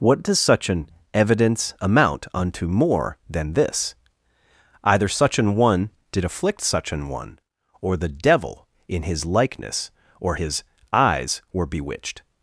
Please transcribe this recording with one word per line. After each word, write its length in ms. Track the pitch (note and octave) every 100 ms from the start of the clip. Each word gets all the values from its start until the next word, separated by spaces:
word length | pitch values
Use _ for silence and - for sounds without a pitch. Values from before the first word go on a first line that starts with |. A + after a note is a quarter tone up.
What 220 | A2 C#3
does 160 | F#3 G3
such 280 | - A#2 -
an 200 | F2 D2 _ _
Evidence 640 | G#2+ G#2+ A2+ A2+ A2+ - -
amount 460 | G2 A#2 A2 C#2+ -
unto 340 | - F2+ - E2
more 500 | F#2+ E3 F#2+ A#1 - -
than 240 | E2 D2+
this: 400 | E2+ - - - - _ _ _ _ _ _ _ _
Either 240 | G#2 G2+ G2
such 300 | - D3 -
an 180 | G#2+
one 360 | G2+ A#2+ F#2 G#2+ _ _
did 140 | G2+
afflict 360 | F2 - F#3 -
such 300 | - E2 -
an 160 | D#2 C#2+
one, 300 | B1+ G#1+ - _ _ _ _
or 160 | F#2+ F#2
the 120 | E2+
Devil 580 | C#2+ C#3 D#3+ A#1+ - _ _ -
in 160 | F2+
his 220 | E2 D#2+
likeness, 680 | D#2+ G2+ C3 - G#1 - - _ _ _
or 180 | F2+
his 280 | D#2+ D#2+ - _ _ _
Eyes 480 | A#2 C3 C#2+ B1+ - _
were 160 | F#2 D#2
bewitched. 560 | E2 C#2 - - - _ _